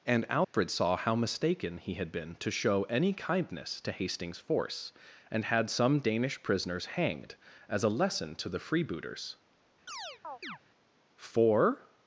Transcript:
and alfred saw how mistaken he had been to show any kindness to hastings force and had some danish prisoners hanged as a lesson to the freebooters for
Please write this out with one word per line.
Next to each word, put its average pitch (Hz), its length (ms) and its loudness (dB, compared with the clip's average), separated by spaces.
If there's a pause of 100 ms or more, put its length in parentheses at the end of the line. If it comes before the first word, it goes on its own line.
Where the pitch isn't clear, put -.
and 120 260 2
alfred 120 400 2
saw 90 240 4
how 113 200 2
mistaken 117 640 0
he 92 160 -6
had 85 180 -4
been 82 240 -6
to - 140 -4
show 101 340 2
any 151 300 0
kindness - 680 -4
to - 100 -4
hastings 90 480 -4
force - 560 -4 (360)
and 110 160 0
had 113 240 2
some 135 300 4
danish 117 420 0
prisoners 90 460 -2
hanged 92 480 -4 (320)
as 104 160 0
a 113 60 4
lesson 107 480 0
to - 120 -6
the 87 100 -4
freebooters - 800 -4 (1800)
for 117 800 4 (140)